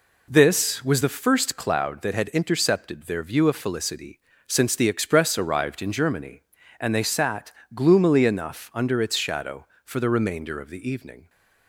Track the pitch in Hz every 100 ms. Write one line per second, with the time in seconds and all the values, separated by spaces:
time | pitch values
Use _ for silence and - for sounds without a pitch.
0 | _ _ _ 139 147 180 - - 131 139
1 | 135 - 247 262 - - - 76 71 73
2 | 101 110 101 160 165 165 - 104 - 76
3 | 73 85 82 131 156 - 104 82 - -
4 | 73 - _ _ _ - 123 - 113 101
5 | - 156 165 - 85 73 73 - 95 104
6 | 160 95 69 67 _ _ - _ 113 110
7 | 110 - 139 104 - - - 117 143 190
8 | 175 143 123 95 80 - - 117 123 123
9 | 110 - - 76 67 69 - _ - 131
10 | 120 117 104 82 78 73 69 90 123 131
11 | - 60 82 _ _ _